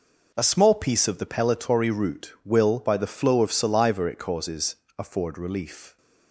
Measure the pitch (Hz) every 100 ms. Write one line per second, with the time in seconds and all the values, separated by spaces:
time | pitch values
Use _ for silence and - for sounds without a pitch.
0 | _ _ _ - - - 214 214 - 117
1 | - 95 - - 117 113 - 117 113 104
2 | 98 71 - - 101 113 107 120 110 104
3 | 104 - 135 127 107 - 110 107 117 98
4 | 87 - - 85 82 80 - - _ -
5 | - 101 85 78 90 98 78 - - _
6 | _ _ _